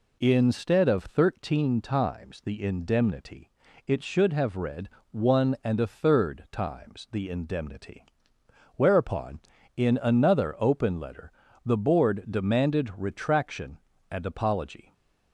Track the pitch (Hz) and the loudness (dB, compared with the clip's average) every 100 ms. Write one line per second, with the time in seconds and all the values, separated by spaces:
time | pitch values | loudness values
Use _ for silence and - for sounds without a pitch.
0 | _ _ 123 127 123 - - 180 165 98 | _ _ 2 4 4 2 0 2 4 0
1 | - - 170 - - 151 143 120 - 139 | -2 0 0 0 -2 0 2 0 0 -2
2 | 104 - - - - 104 101 92 85 113 | -2 -4 -18 -12 -8 -4 -4 -4 0 2
3 | 117 82 - - - _ _ - - 139 | 2 -2 -12 -20 -20 _ _ -16 -4 -4
4 | - - 202 147 127 90 82 73 101 _ | -2 0 0 0 -2 -4 -6 -6 -12 _
5 | _ - 117 131 131 131 117 110 117 - | _ 0 2 4 2 -2 -2 -2 -2 0
6 | 156 143 85 69 - - 85 65 - - | 2 2 2 -6 -12 -6 -6 -8 -18 -20
7 | - 107 95 90 82 90 76 67 - - | -8 -8 -6 -6 -4 -6 -6 -12 -18 -20
8 | _ _ _ _ _ _ _ - 147 196 | _ _ _ _ _ _ _ 2 4 4
9 | - 85 62 76 _ _ _ - 120 123 | 2 -6 -6 -14 _ _ _ 0 2 2
10 | 120 120 151 180 82 - 110 143 110 87 | 4 4 4 4 0 0 0 2 0 -2
11 | 69 62 - _ _ _ 120 113 110 170 | -8 -14 -20 _ _ _ -2 0 2 4
12 | 120 98 113 104 98 117 143 151 127 95 | 2 0 -4 -2 2 2 2 0 -4 -6
13 | 98 - - 151 - - 71 78 _ _ | -8 -6 0 0 0 -10 -12 -14 _ _
14 | _ 95 87 - 110 101 76 - _ _ | _ -8 -8 -4 -2 -2 -4 -14 _ _
15 | _ _ _ | _ _ _